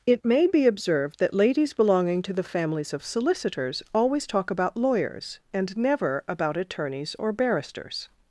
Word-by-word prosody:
It 245 -1 +4
may 265 +9 +5
be 320 -6 +4
observed 170 - +1
that 180 - +1
ladies 265 +9 +3
belonging 180 -4 +3
to 195 +1 -6
the 190 -1 -1
families 160 -4 -3
of 145 -1 -7
solicitors 210 - -2
always 260 +7 +2
talk 195 -6 -1
about 185 0 -1
lawyers, 265 - -1
and 190 +1 -3
never 250 - 0
about 160 -2 -2
attorneys 150 -5 -5
or 220 0 -1
barristers. 250 +3 -3
195 Hz, 160 wpm, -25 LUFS, 170-245 Hz, -, may